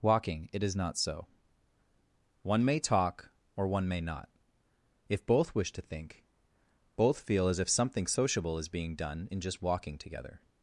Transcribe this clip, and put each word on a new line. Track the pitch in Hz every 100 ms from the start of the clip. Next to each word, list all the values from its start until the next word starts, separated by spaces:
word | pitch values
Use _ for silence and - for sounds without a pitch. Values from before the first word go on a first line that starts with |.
Walking, | 107 110 - 78 80
it | 98
is | 101
not | 95 87 -
so. | - 78 - _ _ _ _ _ _ _ _ _ _ _
One | 95 107
may | 127 151
talk | - 101 90 - - _ _
or | - 98
one | 98 92
may | 90
not. | 82 76 - _ _ _ _ _ _ _ _
If | 101
both | - 123 165
wish | 110 92
to | -
think, | - 78 78 - _ _ _ _ _ _ _
both | - 117 147
feel | - 98 92
as | 87
if | 92
something | - 127 - 90
sociable | - 131 - 82 80
is | 78
being | 87 82
done | 78 76 78 98
in | 95
just | 92 -
walking | 87 90 - 73
together. | - 80 - - _ _